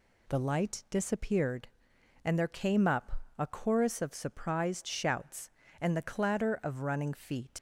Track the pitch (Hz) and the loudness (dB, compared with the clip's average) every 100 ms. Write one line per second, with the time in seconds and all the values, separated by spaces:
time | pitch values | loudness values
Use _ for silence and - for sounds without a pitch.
0 | _ _ - 135 135 147 208 - - 196 | _ _ -4 -2 0 0 0 -4 -4 -4
1 | - 208 - 202 135 123 - _ _ _ | -2 -4 0 2 2 -2 -10 _ _ _
2 | _ - 165 165 170 - 196 208 190 127 | _ -6 0 2 0 0 2 4 6 4
3 | - - - - 147 - 226 226 233 - | 0 -4 -4 -4 -4 -2 2 4 2 0
4 | 151 - - - - 160 170 185 - - | -6 -4 -8 -6 -4 0 0 -2 -6 -2
5 | 156 131 - - - _ - - 170 165 | 0 0 -4 -14 -14 _ -20 -2 0 0
6 | - - 202 208 220 220 - 131 139 143 | -2 0 0 2 0 0 -4 -2 -2 0
7 | 147 139 - 135 127 - | -2 -4 -6 -6 -6 -14